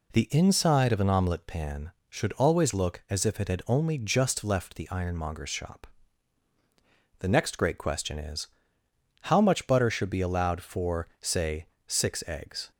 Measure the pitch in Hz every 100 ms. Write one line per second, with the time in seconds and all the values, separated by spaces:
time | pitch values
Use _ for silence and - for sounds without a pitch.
0 | _ 117 110 147 190 190 170 143 127 104
1 | 98 95 90 85 - 87 76 71 78 _
2 | _ - 104 - 139 170 156 98 90 -
3 | _ 98 110 - 95 90 - 127 160 151
4 | 104 127 127 - 104 95 - - 78 92
5 | 87 87 78 78 71 - - - - -
6 | _ _ _ _ _ _ _ _ _ _
7 | _ _ 92 123 - - 87 - - 71
8 | - 73 76 76 - _ _ _ _ _
9 | _ _ - 175 208 165 - 127 117 -
10 | 98 95 90 90 90 87 - 95 90 85
11 | 82 _ - 92 80 78 - _ _ -
12 | 107 - - 78 - - -